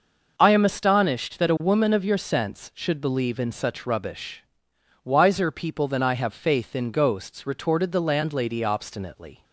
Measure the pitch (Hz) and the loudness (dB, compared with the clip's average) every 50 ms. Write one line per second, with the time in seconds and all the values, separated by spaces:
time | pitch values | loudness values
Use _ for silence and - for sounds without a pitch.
0 | _ _ _ _ _ _ _ - 170 202 214 208 202 196 - - - 196 196 208 | _ _ _ _ _ _ _ 4 6 6 8 6 4 2 0 0 2 4 4 4
1 | 196 165 127 117 - - - - 175 160 165 156 160 185 202 220 220 214 214 208 | 4 2 0 -2 -6 -10 -2 -2 2 2 2 2 2 2 2 4 4 2 2 2
2 | 180 202 208 185 - - - 131 110 101 - - - - _ - - - 165 143 | 2 0 -2 -2 -2 -2 -2 -2 -2 -2 -6 -12 -18 -20 _ -8 -4 -4 -4 -2
3 | 139 139 131 131 127 123 113 123 123 120 117 - - 123 - - - 123 117 107 | -2 -2 0 0 0 -2 -2 -2 -4 -4 -4 -2 -4 -4 -4 -4 -4 -2 -2 -2
4 | 98 95 82 - - - - - _ _ _ _ _ _ _ _ _ _ _ _ | -2 -6 -10 -10 -14 -14 -14 -16 _ _ _ _ _ _ _ _ _ _ _ _
5 | _ 127 131 147 175 196 190 175 185 160 - - - 160 - - 147 135 139 127 | _ 0 4 6 6 4 4 2 -2 -2 -2 -4 -8 -6 -2 -2 -2 -2 0 0
6 | 131 127 127 117 127 110 - - - 160 147 127 110 - - 131 123 120 110 151 | 0 0 0 -2 -4 -4 -6 -2 0 0 2 2 0 -4 -6 -4 -4 -2 0 2
7 | 147 131 104 95 - - - - - 139 139 - - 165 160 165 185 180 170 185 | 2 2 2 -2 -8 -14 -18 -10 -8 -8 -8 -4 -2 0 0 0 0 0 -2 -2
8 | 170 160 147 147 151 156 147 135 120 117 117 117 113 104 104 107 - - - 104 | 0 0 0 0 -2 -2 -2 -2 -2 -2 -2 -2 0 0 -2 -2 -4 -10 -10 -10
9 | 95 87 82 _ 85 76 64 _ _ _ | -10 -10 -12 _ -18 -18 -18 _ _ _